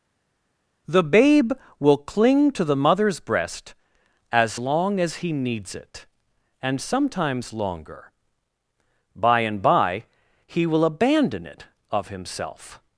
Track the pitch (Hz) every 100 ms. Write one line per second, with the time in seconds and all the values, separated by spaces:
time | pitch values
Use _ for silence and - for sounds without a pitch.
0 | _ _ _ _ _ _ _ _ - 175
1 | 156 202 277 294 226 262 - _ 143 143
2 | - - 233 277 294 269 160 139 147 185
3 | 214 165 - 104 85 - - _ _ _
4 | _ _ _ 117 113 - 123 156 190 202
5 | 175 - 175 147 127 113 95 - - -
6 | - _ _ _ _ _ 131 131 - 254
7 | 285 185 151 127 117 110 98 85 78 71
8 | - _ _ _ _ _ _ _ _ _
9 | _ - 117 120 110 104 117 170 95 98
10 | - _ _ _ _ 175 170 156 160 156
11 | 247 311 220 101 82 - - _ _ 107
12 | 95 95 90 - 82 - - - _